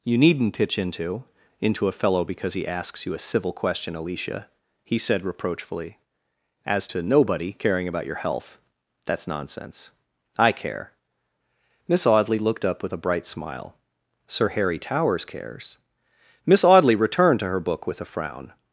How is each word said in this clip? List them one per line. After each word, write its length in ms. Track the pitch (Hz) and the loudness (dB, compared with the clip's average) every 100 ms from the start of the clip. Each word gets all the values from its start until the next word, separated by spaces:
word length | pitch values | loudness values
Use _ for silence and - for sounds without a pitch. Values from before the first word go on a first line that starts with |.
"You 140 | - 117 | 2 6
needn't 380 | 156 151 110 | 6 6 0
pitch 240 | - 104 - | 0 -2 0
into 460 | 92 85 85 104 - _ _ _ | -4 -4 -6 -6 -10 _ _ _
into 280 | 110 107 98 | -2 2 0
a 40 | |
fellow 340 | - 104 92 | 0 0 2
because 280 | 85 90 92 | 0 -4 -4
he 100 | 92 | -4
asks 400 | 82 87 87 - | -4 -4 -6 -8
you 80 | - | -8
a 60 | 80 | -6
civil 340 | - 110 90 | -2 -2 -2
question, 420 | - 95 87 - | -4 -4 -4 -6
Alicia," 520 | 82 82 87 - 98 98 _ _ _ | -8 -6 -6 -6 -8 -10 _ _ _
he 140 | _ 117 | _ -4
said, 240 | - 101 | 0 -2
reproachfully. 800 | 92 - 90 85 - 85 82 - _ _ _ _ _ _ | -2 -4 -6 -6 -8 -8 -8 -14 _ _ _ _ _ _
"As 220 | - 101 | -4 -2
to 180 | - 92 | -2 -4
nobody 480 | 85 143 104 82 87 | 2 2 2 0 -6
caring 380 | - 110 92 90 | -2 0 0 -2
about 180 | 85 64 | -4 -6
your 160 | 80 | -6
health, 360 | - 64 - - _ _ _ _ | -4 -6 -8 -20 _ _ _ _
that's 220 | - 82 - | -6 -6 -4
nonsense. 640 | 76 69 - - - - _ _ _ _ - | -8 -8 -10 -12 -16 -20 _ _ _ _ 2
I 160 | 113 | 2
care." 400 | - 78 50 - _ _ _ _ _ _ _ _ _ - | 2 -8 -10 -12 _ _ _ _ _ _ _ _ _ -2
Miss 180 | 175 123 | 2 6
Audley 320 | 110 107 110 | 4 4 0
looked 260 | 107 113 | 0 0
up 160 | 95 90 | -2 -2
with 120 | 95 | -6
a 120 | 90 | -4
bright 220 | 90 87 - | -2 -2 -4
smile. 480 | - 78 65 - _ _ _ _ _ _ | -10 -10 -12 -14 _ _ _ _ _ _
"Sir 180 | - 107 | -2 0
Harry 300 | - 95 80 | 0 -2 -2
Towers 460 | - 139 160 87 | -4 -2 0 -2
cares." 540 | - - 58 - - - _ _ _ _ _ _ - | -6 -12 -12 -14 -16 -18 _ _ _ _ _ _ 4
Miss 160 | 190 | 6
Audley 320 | 180 190 143 | 10 8 8
returned 460 | 107 107 - 180 120 | 4 2 4 4 4
to 80 | 95 | 2
her 100 | 92 | -2
book 260 | 85 80 | -2 -2
with 160 | - 87 | -4 -6
a 40 | |
frown. 480 | 87 - 76 64 65 _ _ | -8 -6 -8 -8 -16 _ _